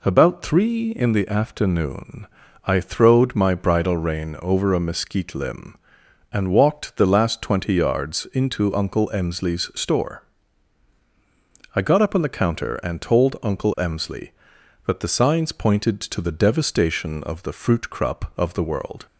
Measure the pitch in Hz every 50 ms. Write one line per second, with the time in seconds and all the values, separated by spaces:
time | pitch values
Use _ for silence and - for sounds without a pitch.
0 | - 101 92 110 151 180 175 - - - 151 175 214 233 233 226 226 226 226 -
1 | 123 120 110 104 98 - 104 104 110 - - - 107 95 87 85 80 69 64 -
2 | - - - - 104 - _ _ - _ _ - _ - 95 92 85 - - -
3 | 120 113 117 120 131 123 - 101 95 95 92 90 - 92 85 85 82 92 87 82
4 | 80 82 78 78 78 80 78 - - 90 95 95 101 98 92 87 85 82 85 -
5 | - - - 98 85 - - 71 67 64 58 - - - - _ _ _ _ _
6 | _ _ _ _ _ _ - 104 98 92 90 113 139 151 - - - - _ -
7 | 101 92 98 104 113 113 - - - - 107 95 - - 95 87 80 67 69 71
8 | 69 78 80 - - - - 131 131 131 - - 104 101 - 101 98 95 - 110
9 | 107 - - 98 90 85 85 - 92 90 85 87 - - _ - - - 165 117
10 | - - - - _ _ _ _ _ _ _ _ _ _ _ _ _ _ _ _
11 | _ _ _ _ _ _ _ _ _ _ _ _ - _ - 107 95 - 160 208
12 | 220 202 - 185 160 131 - - 98 85 80 - - 57 60 - - 87 85 85
13 | - - 117 120 131 135 - - - 107 98 - - 107 - - 87 85 78 80
14 | - - 71 50 - - _ _ _ _ _ _ _ _ _ _ _ - - -
15 | - 87 - - 120 139 160 165 160 156 - - - 110 101 101 - 117 101 -
16 | - - - - 85 85 78 - 104 104 127 160 147 - - - 87 82 - -
17 | - 80 78 78 - - 80 82 - 85 - - - - 117 117 - - - -
18 | - 62 - _ - - _ - 87 85 - - 82 80 78 69 - - - -
19 | - _ _